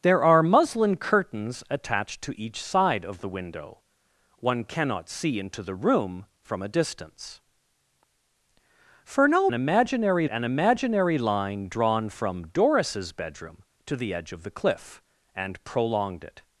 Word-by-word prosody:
"There 180 Hz, 0 st, +5 dB
are 160 Hz, 0 st, +9 dB
muslin 220 Hz, -, +4 dB
curtains 120 Hz, -, -1 dB
attached -, -, -3 dB
to -, -, -8 dB
each 110 Hz, 0 st, -8 dB
side 190 Hz, -1 st, +2 dB
of 100 Hz, -3 st, -11 dB
the 100 Hz, -, -7 dB
window. 90 Hz, -3 st, -11 dB, 0.6 s
One 125 Hz, -1 st, -1 dB
cannot 130 Hz, -, -3 dB
see -, -, -2 dB
into 95 Hz, -1 st, -8 dB
the 95 Hz, -, -8 dB
room 95 Hz, 0 st, 0 dB, 0.2 s
from 95 Hz, -, -7 dB
a 100 Hz, -, -8 dB
distance." 165 Hz, +5 st, -4 dB, 1.7 s
Furneaux 330 Hz, +8 st, +4 dB
imaginary 195 Hz, -, +2 dB
an 115 Hz, -2 st, -4 dB
imaginary 190 Hz, -, +2 dB
line 100 Hz, -4 st, -2 dB
drawn 110 Hz, +2 st, 0 dB
from 90 Hz, -4 st, -6 dB
Doris's 90 Hz, +1 st, +2 dB
bedroom 80 Hz, +4 st, -11 dB, 0.2 s
to 145 Hz, -, -5 dB
the 120 Hz, -7 st, -4 dB
edge 85 Hz, -2 st, -8 dB
of 90 Hz, -3 st, -13 dB
the -, -, -10 dB
cliff, -, -, -3 dB, 0.3 s
and 95 Hz, -1 st, -7 dB
prolonged 105 Hz, -8 st, -2 dB
it. -, -, -18 dB
115 Hz, 135 wpm, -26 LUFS, -, 1.7 s, are